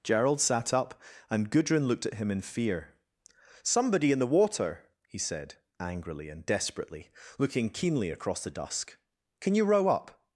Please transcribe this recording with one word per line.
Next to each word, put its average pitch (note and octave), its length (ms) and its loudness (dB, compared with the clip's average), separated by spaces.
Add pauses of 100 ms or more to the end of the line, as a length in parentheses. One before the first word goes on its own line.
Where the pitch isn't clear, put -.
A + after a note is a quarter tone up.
Gerald B2+ 380 2
sat A#2 320 0
up, B2+ 260 -2 (300)
and G#2+ 200 0
Gudrun D#3 380 4
looked A#2+ 180 0
at - 100 -4
him G#2 160 -2
in G2 100 -2
fear. G2 540 -4 (680)
"Somebody G3 480 2
in C3+ 80 2
the B2+ 80 2
water," C#3 640 0 (180)
he - 100 -12
said, D2+ 380 -6 (240)
angrily, E2+ 500 -6
and D#2+ 160 -12
desperately, - 680 -4 (260)
looking B2+ 320 0
keenly C#3 400 0
across E2+ 340 -4
the - 80 -8
dusk. - 460 -8 (420)
"Can G3 160 0
you A3 100 4
row G3+ 220 4
up?" - 380 -2 (100)